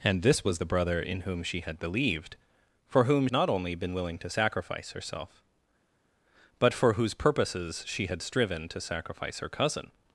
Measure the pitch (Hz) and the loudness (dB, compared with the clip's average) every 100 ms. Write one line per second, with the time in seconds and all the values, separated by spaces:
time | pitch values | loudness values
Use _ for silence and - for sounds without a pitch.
0 | 110 95 104 151 101 87 85 90 87 85 | 2 4 4 4 2 0 0 2 2 0
1 | - 92 95 87 85 87 - 82 87 101 | -2 -4 -4 -4 -4 -6 -6 -6 -4 0
2 | 139 80 - - _ _ _ _ _ 135 | 0 -2 -8 -20 _ _ _ _ _ 4
3 | 120 143 131 127 175 98 90 87 92 90 | 4 4 4 2 2 0 -2 -4 -2 -2
4 | 87 82 87 - 107 95 - 85 - - | -4 -6 -6 0 0 0 -6 -10 -8 -12
5 | - 80 78 _ _ _ _ _ _ _ | -10 -10 -10 _ _ _ _ _ _ _
6 | _ _ _ _ _ _ 123 - 123 110 | _ _ _ _ _ _ 2 6 4 4
7 | 113 - 151 143 101 92 85 - - - | 0 4 2 4 0 -2 -6 -8 -10 -6
8 | 95 87 - 131 113 82 82 90 - 82 | -4 -4 -2 0 0 0 -6 -10 -6 -6
9 | - - - - - - 143 - - _ | -6 -8 -8 -6 -10 -2 -2 -2 -10 _
10 | _ | _